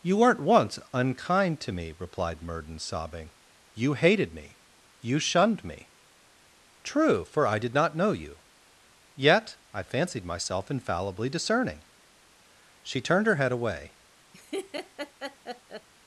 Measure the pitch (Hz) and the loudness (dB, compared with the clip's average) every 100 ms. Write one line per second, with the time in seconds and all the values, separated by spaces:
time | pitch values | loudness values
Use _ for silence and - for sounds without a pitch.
0 | 175 202 240 196 147 226 117 - - 127 | 2 6 6 6 6 6 4 -4 -4 0
1 | 131 127 - 185 190 151 - 90 82 78 | 0 -2 0 2 2 -2 -4 -6 -6 -10
2 | 90 - 85 82 85 82 80 80 - 82 | -10 -4 -4 -4 -8 -8 -10 -12 -8 -6
3 | 82 82 80 _ _ _ _ 107 131 139 | -8 -10 -14 _ _ _ _ -2 -2 4
4 | 165 208 92 80 73 - _ _ _ _ | 4 4 0 -6 -16 -20 _ _ _ _
5 | 113 143 - 175 202 202 90 76 - _ | -2 -2 2 4 4 2 -6 -12 -18 _
6 | _ _ _ _ _ _ _ _ - 285 | _ _ _ _ _ _ _ _ -4 0
7 | 320 107 80 - 123 107 120 131 160 156 | 2 2 0 0 2 0 0 0 0 0
8 | 208 117 73 71 _ _ _ _ _ _ | 0 0 -8 -16 _ _ _ _ _ _
9 | _ - 139 196 220 - _ 104 92 123 | _ 2 4 4 2 -20 _ -10 -4 -2
10 | 180 117 87 87 - 95 - 139 - 87 | -2 -4 -6 -8 -4 -4 -2 -6 -2 -2
11 | 98 92 123 160 - 226 254 78 - _ | -4 -4 -4 -4 0 0 0 -6 -20 _
12 | _ _ _ _ _ - - _ - 135 | _ _ _ _ _ -20 -20 _ -8 -6
13 | - 180 220 160 131 123 120 78 73 - | 2 2 4 2 2 0 -2 -4 -10 -20
14 | _ _ _ - - 392 381 302 - - | _ _ _ -20 -10 -10 -8 -12 -12 -14
15 | 285 _ 269 - 240 240 _ 208 _ _ | -14 _ -14 -14 -16 -16 _ -18 _ _